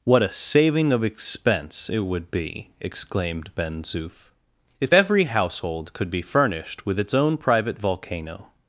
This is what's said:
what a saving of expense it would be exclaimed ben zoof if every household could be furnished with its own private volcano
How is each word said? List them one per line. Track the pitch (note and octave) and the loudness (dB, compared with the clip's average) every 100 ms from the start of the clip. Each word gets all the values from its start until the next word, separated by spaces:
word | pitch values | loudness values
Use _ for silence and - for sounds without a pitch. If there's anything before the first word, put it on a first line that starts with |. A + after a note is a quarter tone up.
what | - B2 | 6 4
a | G2+ | 4
saving | - - D3 D#3 D3+ D#3 | -2 2 4 4 2 2
of | B2 | 2
expense | A2 - - - B2 F#2 D2 - - | 0 -4 -8 0 0 0 -2 -8 -4
it | A2 | -2
would | F#2 F2+ E2 | -2 -4 -4
be | F2+ E2 D#2+ - _ | -6 -4 -10 -16 _
exclaimed | F#2 - - G2+ F2 E2 D#2 | -8 -8 -4 -2 -2 -4 -8
ben | - E2 D#2+ | -6 -6 -6
zoof | D#2+ F2 E2 - _ _ _ _ _ _ | -6 -6 -8 -14 _ _ _ _ _ _
if | C3 | 4
every | F3+ F#3+ G#3 D#3+ | 4 6 2 2
household | A2 F2+ - F2 E2 D#2 | 0 0 -2 -4 -4 -8
could | - F#2 | -6 -2
be | F2+ | -2
furnished | - C#3 C3 E2 - - - | 0 2 2 -2 -8 -8 -2
with | G2 | -2
its | G#2 | 0
own | C3 D3+ D#3 | 2 2 0
private | - A#2 A2 F2+ | 2 2 2 -2
volcano | G2+ F#2 - F2 D#2+ - - _ | -2 -2 -6 -8 -8 -14 -18 _